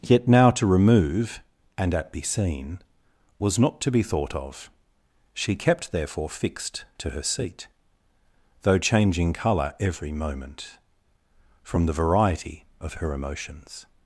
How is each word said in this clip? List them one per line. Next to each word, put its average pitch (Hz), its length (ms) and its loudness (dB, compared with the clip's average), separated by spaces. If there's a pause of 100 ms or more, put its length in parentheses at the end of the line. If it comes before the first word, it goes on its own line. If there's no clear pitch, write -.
Yet 120 260 4
now 123 240 8
to 120 140 -2
remove, 98 760 4 (360)
and 90 160 -2
at 82 180 -4
be - 100 -10
seen, 82 580 -4 (580)
was 104 220 0
not 139 220 2
to 143 100 -2
be 120 120 2
thought 73 300 -4
of; 69 380 -12 (640)
she - 220 -4
kept, - 360 -2
therefore, 78 380 -6
fixed - 560 -8 (120)
to - 140 -8
her 69 120 -10
seat, - 440 -8 (960)
though 95 160 4
changing 87 540 2
colour 82 460 -2
every 82 320 -6
moment 69 680 -10 (880)
from 85 220 0
the 78 80 -2
variety 82 720 0 (140)
of - 160 -10
her 78 180 -6
emotions. 69 720 -12 (200)